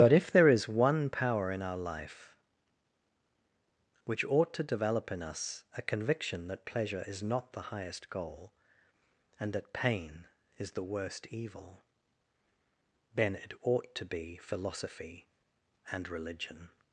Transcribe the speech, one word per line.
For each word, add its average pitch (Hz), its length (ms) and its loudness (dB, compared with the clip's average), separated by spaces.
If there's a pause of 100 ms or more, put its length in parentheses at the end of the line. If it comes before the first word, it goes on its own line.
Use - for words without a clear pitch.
But 120 100 10
if 156 200 8
there 170 180 10
is 113 180 6
one 135 440 4
power 110 400 2
in 95 100 -2
our 92 160 -2
life 80 560 -8 (1700)
which 117 200 -2
ought 151 300 4
to 165 80 -2
develop 110 480 0
in 92 100 -4
us - 420 -8 (140)
a - 60 -6
conviction 107 640 -2
that 95 180 -8
pleasure 101 400 -4
is 95 160 -8
not 113 300 -2
the 95 120 -8
highest 95 460 -8
goal 92 440 -8 (880)
and 104 120 -2
that 101 200 -6
pain 87 540 -4 (300)
is 98 140 -8
the 95 140 -6
worst 98 460 -6
evil, 101 520 -12 (1300)
then 107 220 2
it - 260 -14
ought 123 340 0
to - 100 -8
be 85 320 -8
philosophy 92 880 -8 (640)
and 92 160 -6
religion. 82 640 -10 (240)